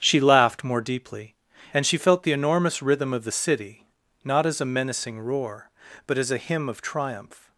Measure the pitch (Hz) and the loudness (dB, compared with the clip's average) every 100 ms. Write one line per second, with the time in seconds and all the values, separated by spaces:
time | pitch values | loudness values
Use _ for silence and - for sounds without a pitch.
0 | - 151 139 135 120 - 127 120 113 127 | 2 4 6 8 6 0 -4 -4 -4 -8
1 | - 107 107 _ _ _ - 143 135 165 | -8 -14 -14 _ _ _ -4 -2 0 2
2 | 185 180 165 143 143 170 170 - 135 143 | 4 4 2 0 2 2 2 0 0 2
3 | 135 123 110 - - 135 101 110 _ _ | 0 -2 -4 -4 -2 -2 -4 -16 _ _
4 | _ _ 139 143 160 147 131 127 131 123 | _ _ -2 0 0 -2 -2 -2 -4 -6
5 | 120 110 113 139 120 107 - _ - - | -8 -10 -6 -6 -6 -12 -20 _ -20 -20
6 | - 135 127 123 - 165 139 107 - 156 | -4 -2 -2 -4 -2 -4 -4 -8 -8 -6
7 | 139 107 104 - _ | -6 -8 -16 -20 _